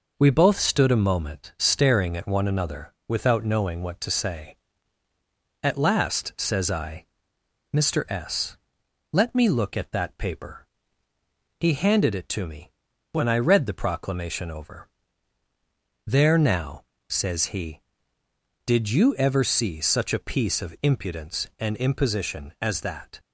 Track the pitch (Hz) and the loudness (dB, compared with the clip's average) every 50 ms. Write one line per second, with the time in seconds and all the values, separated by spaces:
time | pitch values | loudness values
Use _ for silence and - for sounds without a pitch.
0 | _ _ _ _ 143 143 123 160 170 202 196 - - - - - 135 127 127 113 | _ _ _ _ 4 6 6 8 6 6 6 4 -2 0 4 4 4 4 6 4
1 | 101 98 92 90 78 73 76 - - - _ - - - - - 143 135 123 104 | 4 4 2 0 -2 -6 -8 -12 -16 -20 _ -2 0 0 2 4 4 4 4 4
2 | 92 87 85 85 85 98 98 98 101 101 98 95 90 82 87 85 - - _ _ | 2 0 -2 -4 -2 0 0 2 2 2 0 0 -2 -2 -6 -10 -12 -16 _ _
3 | _ - 117 110 - 127 117 107 107 107 107 110 101 90 85 87 90 87 87 _ | _ -4 -4 0 2 2 2 2 0 0 0 0 0 -2 -2 -4 -6 -6 -6 _
4 | - - - - - 98 87 78 73 - - _ _ _ _ _ _ _ _ _ | -6 -6 -4 -4 -4 -4 -6 -6 -12 -16 -20 _ _ _ _ _ _ _ _ _
5 | _ _ _ _ _ _ _ _ _ _ _ _ - 143 - 139 139 165 226 202 | _ _ _ _ _ _ _ _ _ _ _ _ -4 -4 0 2 2 2 2 2
6 | 101 76 - - - - - - - - 107 98 90 85 92 80 78 78 80 78 | 0 0 -2 -6 -6 -8 -10 -8 -4 -2 0 0 0 0 -2 -2 -4 -8 -10 -12
7 | _ _ _ _ _ _ _ _ _ _ _ _ _ _ - 147 151 - - 151 | _ _ _ _ _ _ _ _ _ _ _ _ _ _ -2 0 0 2 0 -2
8 | - - 104 90 82 - - - - - - _ _ _ _ _ _ _ _ _ | -2 -2 -6 -8 -6 -6 -6 -6 -6 -8 -10 _ _ _ _ _ _ _ _ _
9 | _ _ - 165 233 247 - 247 247 220 147 117 104 - - 101 92 _ - 98 | _ _ 2 2 2 2 2 2 4 4 4 2 0 -2 -2 -6 -6 _ -2 -2
10 | 90 - _ - - 95 80 - - - - - _ _ _ _ _ _ _ _ | -2 -4 _ -4 -4 -4 -4 -6 -12 -16 -16 -18 _ _ _ _ _ _ _ _
11 | _ _ _ _ _ _ _ _ _ _ _ _ - 170 147 - 165 202 214 214 | _ _ _ _ _ _ _ _ _ _ _ _ 0 0 0 2 2 2 2 4
12 | 170 120 95 95 - _ - 107 92 80 76 76 78 _ _ _ _ _ _ _ | 2 2 0 -2 -8 _ -6 -6 -6 -6 -8 -14 -18 _ _ _ _ _ _ _
13 | _ _ - 160 120 120 117 117 120 151 196 190 131 104 95 - - 95 87 - | _ _ -2 0 2 2 2 2 4 4 4 4 4 -2 -4 -2 -2 -2 -2 -2
14 | - - 90 90 87 85 - - 90 82 78 78 76 - - 82 - _ _ _ | -4 -6 -4 -4 -4 -6 -6 -6 -6 -6 -8 -10 -10 -12 -16 -18 -18 _ _ _
15 | _ _ _ _ _ _ _ _ _ _ _ _ _ _ _ _ _ _ _ _ | _ _ _ _ _ _ _ _ _ _ _ _ _ _ _ _ _ _ _ _
16 | _ - - 139 147 156 165 165 151 123 95 87 80 71 78 - _ _ _ _ | _ 0 2 4 4 6 6 4 4 4 2 0 -2 -6 -10 -14 _ _ _ _
17 | _ _ - - - 92 87 85 - - - 95 85 80 80 _ _ _ _ _ | _ _ -6 -4 -2 -2 -2 -2 -4 -4 -4 -6 -6 -6 -10 _ _ _ _ _
18 | _ _ _ _ _ _ _ _ _ _ _ _ _ - 120 120 110 104 110 151 | _ _ _ _ _ _ _ _ _ _ _ _ _ 0 0 0 2 0 2 4
19 | 220 277 - 135 135 135 131 135 127 - - - 120 98 80 78 - - - 123 | 4 4 4 2 0 2 2 2 0 0 0 -2 -2 -2 -4 -4 -2 0 0 0
20 | 117 - - 107 _ - - 143 117 101 - - 98 85 - _ - 143 139 - | 0 -2 -4 -6 _ -4 -2 -2 0 0 -2 -4 -6 -8 -8 _ 0 0 0 0
21 | - 92 80 82 78 78 - - - - _ _ 117 107 107 - 127 135 139 - | -2 -6 -6 -6 -10 -8 -8 -8 -8 -8 _ _ -4 -4 -2 0 -2 -2 0 0
22 | 143 120 104 104 90 - - 73 73 78 - _ 110 110 98 - - 95 80 76 | 0 0 0 -2 -4 -4 -8 -10 -12 -12 -10 _ -4 -2 -2 -2 -6 -6 -8 -8
23 | - _ - - _ _ | -14 _ -20 -20 _ _